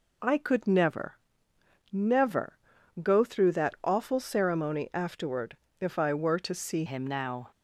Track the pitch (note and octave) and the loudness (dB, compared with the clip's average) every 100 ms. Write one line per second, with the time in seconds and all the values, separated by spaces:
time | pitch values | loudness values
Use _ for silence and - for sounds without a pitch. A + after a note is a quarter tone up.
0 | _ _ A#3 D4 - B3 G#3 F#3 E3 - | _ _ 0 0 2 0 4 4 4 0
1 | - - _ _ _ _ _ _ _ G3 | -10 -12 _ _ _ _ _ _ _ -2
2 | G#3 B3+ C4 D#3+ - _ _ _ _ - | 2 2 2 0 -4 _ _ _ _ -6
3 | E3+ G3+ A#3 - F#3 E3+ D3+ - - G3+ | 4 4 4 4 2 4 -2 -2 -2 -2
4 | - C4 - G#3+ F#3 E3+ D3+ D3+ - F3 | 0 -4 -2 0 0 0 -2 -4 -4 -4
5 | F3 - D#3 B2+ A#2 - _ _ F3+ - | -6 -6 -6 -4 -6 -12 _ _ -6 -2
6 | D3+ D3 D#3+ E3+ - F3+ - E3 D#3+ C3 | 0 0 0 0 -2 -8 -4 -4 -4 -6
7 | C3+ C#3 C3 B2 B2 _ | -4 -4 -4 -6 -12 _